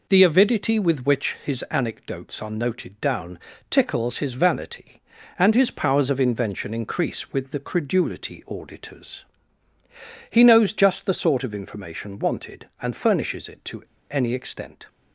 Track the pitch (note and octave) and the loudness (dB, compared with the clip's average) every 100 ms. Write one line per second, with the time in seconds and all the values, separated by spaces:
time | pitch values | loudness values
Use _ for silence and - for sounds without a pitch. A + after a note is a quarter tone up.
0 | _ F#3+ F3+ D#3 G3+ A#3 - A3 F#3 D3 | _ 6 8 6 4 2 0 0 2 0
1 | B2+ C#3+ - - - B2+ - D3+ A#2 - | 2 0 -2 -6 -6 -4 -2 -2 -2 -4
2 | - E2+ F2+ - G#2+ G#2+ A#2+ A2+ - G#2 | -10 -10 -8 -10 -6 -2 -2 -4 -14 -4
3 | C#3+ A2+ E2+ F2 - - _ - - B2+ | -2 -2 -6 -12 -16 -20 _ 0 0 -2
4 | A#2+ - C#3 B2 F3+ A#2+ D#2+ - _ _ | -4 -4 -6 2 0 0 -6 -12 _ _
5 | _ - - - F#3+ A3 C4+ - D3 C#3 | _ -20 -20 2 2 4 0 0 2 2
6 | C3 C3+ B2+ A#2 A2 F#2+ - A2+ A2+ - | 2 2 2 2 -2 -4 -6 -6 -4 -4
7 | D#3 - - C#3 C3 C#3+ - F3+ C#3 F#3 | -4 -6 -6 -6 -4 -8 -4 -4 0 0
8 | C#3+ F2 - F2+ - G2 D2+ - - - | 0 -4 -10 -12 -10 -10 -10 -14 -16 -16
9 | - - _ _ _ _ _ _ _ - | -16 -16 _ _ _ _ _ _ _ -20
10 | - - - A#3 A#3+ A3+ G#3+ - G3 - | -20 -20 0 6 8 8 4 4 2 2
11 | - F3 E3+ C3 A#2+ G#2 F#2+ G#2+ F2 - | -4 0 0 0 -2 -6 -8 -10 -10 -10
12 | G#2+ G2+ E3+ A#2 - - - _ B2 A#2+ | -10 -4 -4 -4 -8 -16 -20 _ -6 -2
13 | A#3 F#3 - F2+ E2 - - G#2+ _ _ | 0 0 -2 -8 -12 -14 -12 -12 _ _
14 | _ D3 A#2+ B2 - - C#2 - - _ | _ -2 -2 -2 -6 -10 -12 -16 -20 _
15 | _ | _